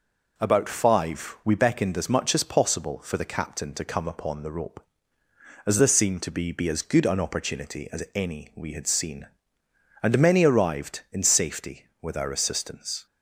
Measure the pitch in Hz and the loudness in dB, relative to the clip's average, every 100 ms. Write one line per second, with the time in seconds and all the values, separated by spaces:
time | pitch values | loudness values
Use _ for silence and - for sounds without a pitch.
0 | _ _ _ _ 107 104 - - 120 107 | _ _ _ _ 2 2 2 2 4 4
1 | 80 76 - - 107 101 120 113 98 87 | 0 -6 -10 -4 0 4 4 2 -2 -2
2 | 85 123 - 160 - - 127 - 76 67 | 0 0 2 -2 2 2 2 0 -4 -10
3 | - 85 - - - - 73 71 82 - | -6 -6 -4 -4 -4 -6 -8 -8 -4 -4
4 | 82 - 80 73 76 80 78 - _ _ | -4 -6 -6 -6 -6 -6 -8 -12 _ _
5 | _ _ _ _ - - - 104 135 - | _ _ _ _ -20 -6 0 4 6 4
6 | 101 90 - 80 85 82 85 78 - 156 | 2 -2 -6 -4 -4 -2 -2 -2 2 4
7 | 151 95 82 82 - 67 71 - 69 82 | 4 2 0 -4 -4 -8 -8 -10 -10 -10
8 | - 101 92 76 76 - 80 76 73 - | -6 -4 -4 -8 -14 -12 -10 -6 -2 -2
9 | 82 69 - _ _ _ _ _ _ _ | -4 -10 -16 _ _ _ _ _ _ _
10 | 113 120 165 185 160 117 87 73 71 - | 2 6 6 6 6 6 4 0 -8 -14
11 | _ 98 92 - 82 - 69 - _ _ | _ -2 2 2 0 -6 -12 -16 _ _
12 | 82 76 69 69 - - - - - - | -8 -4 -4 -2 -4 -4 -8 -12 -10 -10
13 | - _ | -12 _